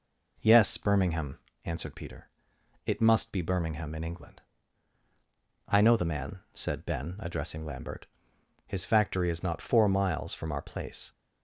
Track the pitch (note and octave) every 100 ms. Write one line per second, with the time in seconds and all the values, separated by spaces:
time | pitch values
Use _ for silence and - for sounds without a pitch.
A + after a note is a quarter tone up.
0 | _ _ _ _ A2 A2+ G#2+ - G#2 G2+
1 | F#2 E2 C#2+ C2+ _ _ E2+ E2 D2+ -
2 | C2+ B1+ - _ _ _ _ _ - G2+
3 | A2+ A2+ - F#2+ E2 F#2 E2 D#2 D#2 D#2+
4 | E2 E2 - - _ _ _ _ _ _
5 | _ _ _ _ _ _ - G#2 A2 A2+
6 | E2+ D2+ C2+ F#2 _ - - D2 D#2+ D2
7 | D2+ F#2 E2+ D#2+ D2 D#2+ D#2 C2 C2+ C#2+
8 | - _ _ _ _ _ _ F#2+ - A2
9 | G#2 F#2 F2 E2 F2+ E2 - A#2 G#2 F#2+
10 | F#2+ D2+ D2+ - D#2+ C#2+ - F#2 C#2+ -
11 | - _ _ _